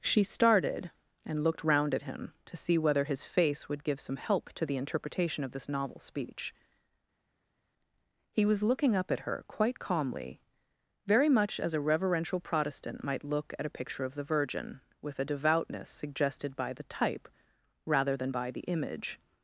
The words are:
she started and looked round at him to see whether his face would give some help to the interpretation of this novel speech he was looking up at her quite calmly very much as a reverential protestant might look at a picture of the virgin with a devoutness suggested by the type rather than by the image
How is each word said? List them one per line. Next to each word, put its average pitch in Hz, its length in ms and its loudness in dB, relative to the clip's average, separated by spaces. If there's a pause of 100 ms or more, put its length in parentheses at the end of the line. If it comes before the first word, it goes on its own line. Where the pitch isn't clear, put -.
she - 220 4
started 175 640 4 (340)
and 151 200 -2
looked 160 200 2
round 151 300 4
at 131 80 0
him - 320 -8 (100)
to - 140 -12
see 170 220 2
whether 147 240 4
his 139 200 -2
face 151 460 0
would 143 140 -4
give 143 160 0
some - 160 -6
help - 380 -2
to - 120 -2
the 139 100 -2
interpretation 151 680 -2
of 131 80 -4
this - 180 -8
novel 139 300 -4
speech - 520 -8 (1800)
he 208 120 4
was 208 160 2
looking 240 320 4
up 190 160 2
at 131 120 0
her - 260 -4
quite 226 320 0
calmly 131 640 -2 (640)
very 240 240 4
much 220 320 4
as 165 120 0
a 156 60 0
reverential 160 640 2
protestant - 640 -4
might 143 180 -2
look 147 340 -2
at - 80 -4
a - 120 -8
picture - 280 -6
of 131 120 -4
the 143 80 -6
virgin 139 580 -2 (200)
with 147 180 -6
a 139 60 0
devoutness 147 680 0
suggested 139 680 -2
by 127 200 -4
the - 100 -12
type - 460 -2 (560)
rather 139 320 2
than 131 120 -2
by 123 220 -4
the - 120 -8
image 160 540 -4 (260)